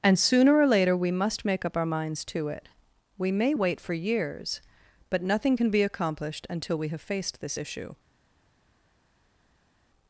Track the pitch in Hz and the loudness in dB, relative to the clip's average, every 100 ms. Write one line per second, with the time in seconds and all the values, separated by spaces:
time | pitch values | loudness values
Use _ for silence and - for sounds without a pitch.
0 | 202 190 - 254 269 302 285 208 185 180 | 6 4 4 6 6 6 6 4 4 2
1 | 180 180 208 - 214 190 170 170 165 160 | 0 0 -2 -2 -2 -2 -2 -2 -2 -2
2 | 156 156 - 170 147 147 - _ _ _ | -4 -6 -6 -6 -6 -8 -14 _ _ _
3 | _ - 190 196 247 294 185 - - 165 | _ -4 -2 0 0 2 0 -2 -6 -4
4 | 185 233 147 - - - _ _ _ _ | -2 -2 -2 -6 -10 -12 _ _ _ _
5 | _ 180 185 214 269 247 233 208 202 - | _ -4 0 0 2 2 2 2 0 -2
6 | 165 151 151 156 - 175 - 160 156 156 | -4 -4 -8 -10 -8 -8 -4 -4 -4 -8
7 | - 196 185 - - - 147 - 101 - | -6 -6 -6 -10 -10 -8 -8 -10 -12 -14
8 | _ _ _ _ _ _ _ _ _ _ | _ _ _ _ _ _ _ _ _ _
9 | _ _ _ _ _ _ _ _ _ _ | _ _ _ _ _ _ _ _ _ _